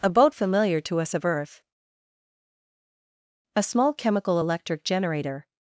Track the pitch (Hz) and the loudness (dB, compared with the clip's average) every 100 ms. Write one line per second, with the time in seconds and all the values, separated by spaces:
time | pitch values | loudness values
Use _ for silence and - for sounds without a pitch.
0 | 196 180 294 - 190 190 214 160 - 165 | 2 4 4 2 0 2 2 0 -2 -4
1 | 160 175 180 156 147 - _ _ _ _ | -2 -2 -2 -2 -6 -14 _ _ _ _
2 | _ _ _ _ _ _ _ _ _ _ | _ _ _ _ _ _ _ _ _ _
3 | _ _ _ _ _ 208 202 240 277 294 | _ _ _ _ _ -4 0 2 0 0
4 | 226 202 196 170 165 165 - 156 - 185 | -2 0 0 0 0 -4 -6 -8 -2 -2
5 | 185 151 143 135 - _ | -2 -4 -6 -10 -14 _